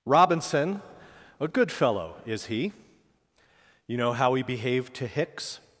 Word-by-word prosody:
Robinson 170 Hz, -, +5 dB, 0.6 s
a -, -, 0 dB
good 245 Hz, -3 st, +3 dB
fellow, 85 Hz, -5 st, 0 dB
is 110 Hz, -4 st, -5 dB
he? 120 Hz, -, -2 dB, 1.1 s
You 120 Hz, -, -4 dB
know 120 Hz, 0 st, +2 dB
how 125 Hz, +1 st, +4 dB
he 130 Hz, 0 st, +1 dB
behaved 125 Hz, +1 st, -2 dB
to 125 Hz, -1 st, -5 dB
Hicks? 60 Hz, -, -4 dB
125 Hz, 135 wpm, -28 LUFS, 115-165 Hz, 1.1 s, Robinson